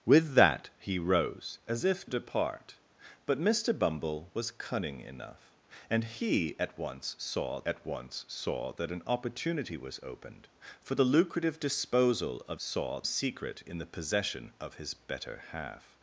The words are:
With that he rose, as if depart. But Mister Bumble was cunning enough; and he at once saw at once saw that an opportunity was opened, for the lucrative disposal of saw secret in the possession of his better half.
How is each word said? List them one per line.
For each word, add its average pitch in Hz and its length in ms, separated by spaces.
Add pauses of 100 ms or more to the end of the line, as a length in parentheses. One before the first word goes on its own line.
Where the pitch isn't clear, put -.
With 151 300
that 92 460
he 92 180
rose, 85 680
as 117 180
if 185 220
depart. 104 720 (460)
But 131 140
Mister 214 340
Bumble 80 600
was 117 160
cunning 78 500
enough; 57 500 (380)
and 113 160
he 113 560
at 90 180
once 69 400
saw 65 480
at 82 200
once 64 420
saw 65 460
that 82 180
an 90 160
opportunity 123 720
was 65 260
opened, 58 460 (320)
for - 140
the 127 140
lucrative 165 480
disposal 120 920
of 82 120
saw 67 460
secret - 580
in 85 160
the 80 80
possession 78 760
of 76 180
his - 180
better 62 540
half. 64 420 (100)